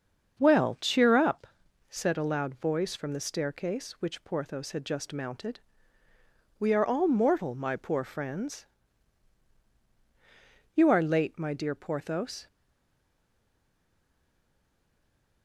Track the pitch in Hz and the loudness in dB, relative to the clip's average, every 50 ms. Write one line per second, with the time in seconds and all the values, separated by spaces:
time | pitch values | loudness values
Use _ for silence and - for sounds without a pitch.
0 | _ _ _ _ _ _ _ _ 262 302 311 220 131 117 120 _ - - - 254 | _ _ _ _ _ _ _ _ 6 6 6 6 4 2 -2 _ -4 0 4 4
1 | 247 233 226 247 320 - - _ - - _ _ _ _ _ _ _ _ - - | 6 6 6 6 4 2 0 _ -10 -20 _ _ _ _ _ _ _ _ -14 -4
2 | - 180 160 160 151 151 151 147 143 139 135 _ - 160 151 160 185 190 - - | -2 -2 0 0 -2 -2 -2 -2 -2 -4 -6 _ -2 -2 0 0 -2 -4 -6 -8
3 | - 147 143 139 - - - 170 147 143 143 - - 175 196 262 - - - _ | -8 -6 -6 -6 -8 -6 -4 -4 -4 -4 -4 -6 -6 -6 -6 -6 -8 -12 -10 _
4 | - 165 - - _ - 180 151 143 - 151 135 135 - - 156 139 - 156 143 | -8 -8 -8 -10 _ -6 -6 -6 -6 -6 -10 -10 -10 -8 -8 -10 -6 -6 -6 -6
5 | - - 151 139 135 127 123 - - 220 247 - _ _ _ _ _ _ _ _ | -6 -8 -8 -8 -8 -8 -10 -8 -10 -10 -10 -12 _ _ _ _ _ _ _ _
6 | _ _ _ _ _ _ _ _ _ _ _ _ 208 214 214 208 214 - 240 277 | _ _ _ _ _ _ _ _ _ _ _ _ 0 2 4 4 2 2 2 2
7 | 359 349 262 208 226 269 359 - 175 139 120 131 135 131 131 123 - - 160 135 | 2 2 4 4 4 4 2 2 -2 -6 -6 -4 -4 -4 -4 -4 -2 -2 -2 -2
8 | 131 - - 156 143 131 139 180 240 285 - - - _ _ _ _ _ _ _ | -2 -4 -6 -8 -6 -6 -6 -6 -8 -8 -10 -14 -18 _ _ _ _ _ _ _
9 | _ _ _ _ _ _ _ _ _ _ _ _ _ _ _ _ _ _ _ _ | _ _ _ _ _ _ _ _ _ _ _ _ _ _ _ _ _ _ _ _
10 | _ _ _ _ _ _ - - _ _ _ _ _ _ _ - 330 311 233 175 | _ _ _ _ _ _ -20 -20 _ _ _ _ _ _ _ 4 6 6 6 4
11 | 165 151 160 160 156 - _ - 160 151 147 139 156 147 143 _ - - 156 143 | 4 2 2 2 2 0 _ -6 -6 -6 -6 -4 -4 -6 -6 _ -6 -6 -6 -6
12 | - - 160 170 226 - - - - _ _ _ _ _ _ _ _ _ _ _ | -4 -6 -6 -6 -6 -8 -10 -16 -16 _ _ _ _ _ _ _ _ _ _ _
13 | _ _ _ _ _ _ _ _ _ _ _ _ _ _ _ _ _ _ _ _ | _ _ _ _ _ _ _ _ _ _ _ _ _ _ _ _ _ _ _ _
14 | _ _ _ _ _ _ _ _ _ _ _ _ _ _ _ _ _ _ _ _ | _ _ _ _ _ _ _ _ _ _ _ _ _ _ _ _ _ _ _ _
15 | _ _ _ _ _ _ _ _ | _ _ _ _ _ _ _ _